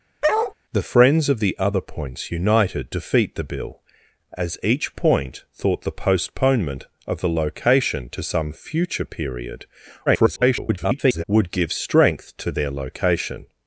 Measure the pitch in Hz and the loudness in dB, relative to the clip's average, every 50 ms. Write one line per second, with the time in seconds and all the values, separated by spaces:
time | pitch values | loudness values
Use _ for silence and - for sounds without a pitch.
0 | _ _ _ _ - - 415 440 466 453 - _ _ _ - 98 - - - 120 | _ _ _ _ 0 0 2 2 0 -2 -6 _ _ _ -2 -2 -2 4 6 6
1 | 123 131 151 165 143 139 135 107 107 98 - - 95 101 101 95 - - - 85 | 6 8 6 2 2 0 0 2 0 0 0 0 0 0 0 0 -4 -4 -8 -6
2 | 76 67 65 - - - 87 82 90 104 107 113 104 95 - 76 64 - - 90 | -6 -6 -8 -10 -8 -6 -4 0 2 4 4 4 2 2 -2 -6 -6 -4 -6 -6
3 | - - - 127 110 - _ - 80 - 73 67 60 57 - _ _ _ _ _ | -4 2 2 2 2 2 _ -8 -6 -6 -6 -6 -6 -8 -10 _ _ _ _ _
4 | _ _ _ _ _ _ - - 90 85 - - - 104 123 147 - - _ - | _ _ _ _ _ _ -6 -4 -4 -4 -4 -4 0 0 0 0 -2 -10 _ 0
5 | - 160 135 82 67 65 - - _ _ _ - - 98 90 - - - - - | 2 2 2 2 0 -4 -10 -16 _ _ _ -2 0 0 0 0 -4 -8 -6 -2
6 | - 101 95 87 - - _ - 135 135 135 120 90 71 67 67 - _ _ _ | 0 2 2 2 0 -6 _ 0 2 2 2 2 0 -2 -4 -8 -10 _ _ _
7 | _ - 92 80 - 87 82 82 78 76 - - - 123 131 143 - - - 71 | _ -6 -6 -2 0 0 0 0 0 -2 -4 -2 2 2 2 4 2 -2 -6 -6
8 | 62 62 - - 85 - - 85 76 78 78 - - - - 160 180 - - - | -8 -8 -10 -10 -8 -4 -2 -2 -2 -2 -6 -10 -12 -6 -2 -2 -2 -2 -4 -6
9 | 87 - - - 76 67 64 62 60 60 57 - - _ _ - - - - - | -6 -6 -6 -6 -6 -4 -4 -6 -8 -8 -10 -12 -16 _ _ -20 -20 -20 -20 -4
10 | _ 143 113 - 113 113 - - 120 131 123 - 104 - - - - 95 143 - | _ 0 4 4 4 2 4 2 2 2 2 0 -2 -2 -4 0 0 -2 -2 2
11 | - 135 - 85 82 - 101 110 101 87 - 92 85 80 - - - - - 160 | 2 0 0 0 -2 2 2 2 2 2 0 -2 -2 -2 -2 -8 -6 2 4 4
12 | 151 98 80 - - - _ - - - 73 76 73 71 67 69 69 65 _ - | 4 4 2 -2 -10 -20 _ -6 -6 -4 -2 0 -2 -2 -2 -4 -6 -6 _ 0
13 | - 90 87 85 - - 64 52 50 _ _ _ _ | 2 2 2 2 -2 -8 -8 -12 -14 _ _ _ _